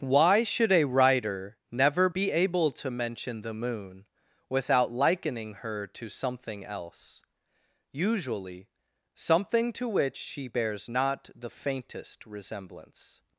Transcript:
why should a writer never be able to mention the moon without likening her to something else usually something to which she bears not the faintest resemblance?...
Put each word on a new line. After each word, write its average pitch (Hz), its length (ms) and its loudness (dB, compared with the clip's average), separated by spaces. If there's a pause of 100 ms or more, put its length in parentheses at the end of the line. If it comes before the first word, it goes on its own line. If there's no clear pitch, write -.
why 160 420 6
should 226 280 2
a 175 120 6
writer 123 720 2 (140)
never 147 380 2
be 190 240 0
able 170 400 2
to - 180 -8
mention 120 520 -4
the 110 120 -6
moon 104 520 -6 (440)
without 131 420 2
likening 123 640 0
her 104 320 -6
to 113 220 -10
something 117 560 -6
else - 560 -10 (680)
usually 123 800 -2 (460)
something 220 580 2
to 247 160 -4
which 151 280 0
she - 300 -8
bears 113 460 -2
not 135 460 -2
the 117 140 -10
faintest - 760 -8
resemblance?... 98 920 -12 (180)